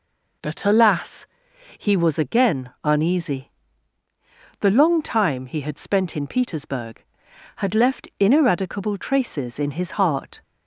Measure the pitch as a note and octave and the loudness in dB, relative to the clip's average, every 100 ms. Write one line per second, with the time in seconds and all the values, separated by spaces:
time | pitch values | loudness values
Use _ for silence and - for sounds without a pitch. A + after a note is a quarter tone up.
0 | _ _ _ _ D3+ - G3+ A3 A3+ E3+ | _ _ _ _ -8 -2 2 4 4 2
1 | - - - _ _ _ - - - G3 | -6 -14 -16 _ _ _ -20 -6 0 2
2 | E3 D#3 D3+ A#3 B3 C#3 B2 _ D3+ D3+ | 2 0 0 2 2 0 -6 _ 0 2
3 | E3 F3+ D#3 C3+ - _ _ _ _ _ | 2 0 -2 -6 -6 _ _ _ _ _
4 | _ _ _ _ - _ G3+ G#3+ E4 E4+ | _ _ _ _ -20 _ 0 4 4 2
5 | - A#3 F#3 C3 B2+ D#3+ C#3 - - G3 | 0 0 0 -2 -4 -6 -6 -8 -2 0
6 | F#3+ D3+ C#3+ B3+ B3 D#3 - C3 A2+ - | 0 -4 -2 -2 -2 -4 -4 -6 -6 -12
7 | _ _ _ - - - F#3+ G#3+ B3 C4 | _ _ _ -20 -20 -6 -2 2 2 0
8 | - _ G3 D4 C4+ E3+ F#3+ - G3+ G3+ | -14 _ 4 4 4 2 -2 -4 -4 -6
9 | - C4+ A#3+ - B2 C3 C#3+ C3+ F3+ - | -2 -2 -2 -6 -6 -4 -4 -2 -6 0
10 | F3+ C#3 - - _ _ | 0 0 -6 -20 _ _